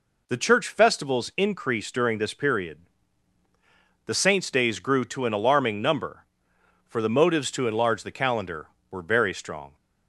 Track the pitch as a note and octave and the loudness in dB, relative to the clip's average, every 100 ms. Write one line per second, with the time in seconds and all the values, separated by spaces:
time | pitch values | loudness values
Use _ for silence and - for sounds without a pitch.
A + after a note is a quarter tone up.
0 | _ _ _ B2 - A#3+ - - A3+ - | _ _ _ -6 2 2 2 4 4 4
1 | C#3+ B2+ - - G3+ F#3+ C3+ A2+ - - | -2 -2 -2 -2 -2 -2 -4 -4 -4 -2
2 | A#2+ A2 G#2+ - C#3+ A2+ F2 D2+ _ _ | -2 0 -4 -2 -2 -2 -6 -14 _ _
3 | _ _ _ _ _ _ _ _ _ _ | _ _ _ _ _ _ _ _ _ _
4 | - A2+ F#3+ G3 - C3 A#2+ G#2 - C3+ | -6 2 2 2 0 0 0 -2 0 0
5 | A#2+ C#3+ B2 G#2+ A2+ C#3+ B2 G#2 B2+ D3 | 0 -4 -2 0 4 4 2 -2 -2 -2
6 | E2 - _ _ _ _ _ _ _ A#2 | -4 -12 _ _ _ _ _ _ _ -4
7 | A2 B2 F3 E3 B2 - A#2+ A2 A#2 A2 | 0 4 4 2 -2 -2 -2 0 0 0
8 | G2 - C3+ A#2 F2+ D#2+ - _ _ F#2+ | -6 -4 -2 -2 -6 -10 -14 _ _ -14
9 | E2 A2+ G#2 E2+ - D#2 C#2+ D2 _ _ | 0 2 2 -2 -10 -12 -14 _ _ _